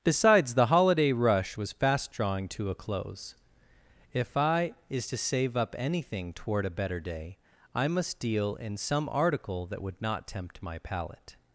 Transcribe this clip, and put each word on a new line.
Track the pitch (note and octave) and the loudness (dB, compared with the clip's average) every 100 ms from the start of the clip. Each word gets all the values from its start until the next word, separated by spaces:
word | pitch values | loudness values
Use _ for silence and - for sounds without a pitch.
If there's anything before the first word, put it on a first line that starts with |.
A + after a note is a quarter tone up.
Besides, | - D#3 A3 G#3+ C3 | 0 4 6 6 6
the | A#2+ | 4
holiday | A#2+ E3 F#3 E3 D3 | 6 6 6 6 4
rush | A#2+ A#2+ G2 F#2 - | 4 4 4 2 -6
was | G2+ | -8
fast | - C3+ C#3 - | 0 0 0 -4
drawing | - G2+ F#2+ F#2+ | -2 0 0 -4
to | - G2+ | -4 -4
a | |
close. | F2+ - F#2+ G2 F#2+ - - _ _ _ _ _ _ _ | -4 -4 -4 -4 -12 -16 -18 _ _ _ _ _ _ _
If | B2+ A#2+ C#3+ | -4 -2 0
I | D3+ E3+ F3 - _ | 2 2 -2 -6 _
is | C3+ - | -6 -4
to | B2+ | -4
save | - C3 C3 A#2+ | -2 0 0 0
up | A#2 - | -2 -2
anything | C3 F3 - G2+ F2 | -2 -2 -4 -6 -6
toward | - - G#2 G2 | -8 -2 0 0
a | |
better | F2+ F#2+ F2 | -2 -2 -2
day, | E2+ D#2+ E2 - _ _ _ | -4 -8 -10 -16 _ _ _
I | - C#3+ | -2 0
must | F3+ E3+ - | 0 -4 -4
deal | B2 G#2+ G#2 - | 0 0 0 -2
in | A2 G#2 | -8 -8
some | - D3 D3+ | -2 -2 -2
article | C3+ E3+ D3 - F2+ F2+ | 0 0 0 -4 -6 -6
that | G2+ | -6
would | F#2+ F2+ | -8 -4
not | A2 G#2 - | -4 -4 -8
tempt | G2 F2+ - | -10 -10 -10
my | F2+ E2 | -10 -10
palate. | - F#2 E2 - - - _ | -6 -6 -6 -10 -20 -20 _